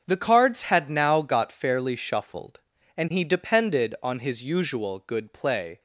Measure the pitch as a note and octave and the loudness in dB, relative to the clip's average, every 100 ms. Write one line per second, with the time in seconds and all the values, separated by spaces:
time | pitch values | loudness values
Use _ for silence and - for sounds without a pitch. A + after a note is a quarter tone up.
0 | - F#3 - A#3 C4 A#3 - F3+ C#3+ D3+ | -2 -2 4 6 6 2 2 2 2 0
1 | D3 D#3 D3 B2 G#2+ - C3+ B2+ B2+ A#2+ | 4 2 2 0 0 -4 -2 0 -2 -4
2 | - G#2+ - F2 - - _ _ _ - | -2 -4 -4 -14 -14 -20 _ _ _ -6
3 | E3 F#3 D#3 F3+ - A3+ A3+ C#3+ A2+ - | -2 -2 0 -2 2 2 2 0 0 -2
4 | B2+ B2+ C3+ A#2 B2 F3 D#3+ B2 G2+ F#2+ | -6 -4 -6 -6 -4 -2 -2 -4 -6 -8
5 | - A2+ A2 - C#3+ A2+ E2+ F2 | -4 -6 -6 -6 -2 -2 -6 -12